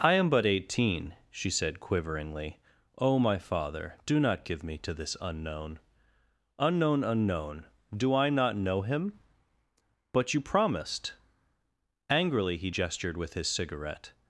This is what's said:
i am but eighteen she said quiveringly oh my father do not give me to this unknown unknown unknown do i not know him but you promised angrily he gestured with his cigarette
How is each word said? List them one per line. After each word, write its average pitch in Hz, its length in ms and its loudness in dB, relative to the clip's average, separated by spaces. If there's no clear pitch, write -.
i 165 100 6
am 185 180 4
but 117 160 4
eighteen 95 640 0
she - 220 -4
said 78 280 -2
quiveringly 78 760 -4
oh 135 220 4
my 110 180 4
father 80 600 -4
do 151 120 4
not 120 260 2
give 80 180 -6
me 80 160 -8
to 85 160 -6
this 78 260 -8
unknown 78 580 -8
unknown 151 460 2
unknown 90 640 0
do 127 200 2
i 139 160 4
not 127 240 2
know 98 260 0
him 147 380 -4
but 127 220 2
you 147 80 2
promised 160 720 0
angrily 135 480 2
he 90 140 -4
gestured 87 480 -4
with 85 160 -6
his 82 160 -4
cigarette 73 640 -6